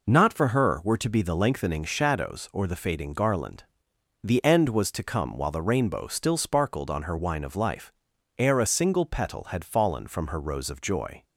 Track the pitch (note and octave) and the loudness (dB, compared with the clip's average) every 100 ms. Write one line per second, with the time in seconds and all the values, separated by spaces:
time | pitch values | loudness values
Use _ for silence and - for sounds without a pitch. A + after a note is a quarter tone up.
0 | - C#3 A3 - C#3 C3 B2 C#2 F#2 A2+ | 6 6 6 4 2 4 2 2 0 0
1 | A#2 A2 F2 E2 G#2+ C3 F#2 D#2 D#2 - | 2 0 0 2 2 2 -2 -2 -4 -2
2 | D3 A#2+ G1+ - - - F#2+ F2 F#2+ D#2 | 0 0 -4 -8 -10 -4 -4 -2 -4 -4
3 | D2 D2 G#2+ F#2+ G#1+ - - _ _ _ | -6 -2 0 0 -4 -12 -20 _ _ _
4 | _ _ G2+ A#2+ C#3+ E3+ D3 A2 G2 - | _ _ 0 4 6 6 6 2 0 -2
5 | - A2+ C2+ A#1 C#2+ D#2+ E2+ B2+ A2+ G#1 | -4 -2 -2 -2 -2 0 0 2 2 -2
6 | - - D#3+ E3 - C#3+ C#3+ D2+ C#2 D2 | -6 -2 -2 -2 0 0 0 -4 -4 -4
7 | F2 E2 F2 D#2 C#2+ F#2+ A2 - - _ | -4 -2 -2 -4 -4 -2 -2 -4 -12 _
8 | _ _ _ - C3 C3 A2 - F3 F3+ | _ _ _ -2 2 4 2 2 2 2
9 | E3 - G2 - - F2+ - A#2 G#2 C#2 | 0 -2 -4 -6 -8 -8 -2 2 2 0
10 | G1+ - D#2 E2 D2 C#2 C2+ C#2 - F2+ | -6 -6 -4 -4 -4 -4 -6 -8 -4 -4
11 | G1+ - _ | -4 -12 _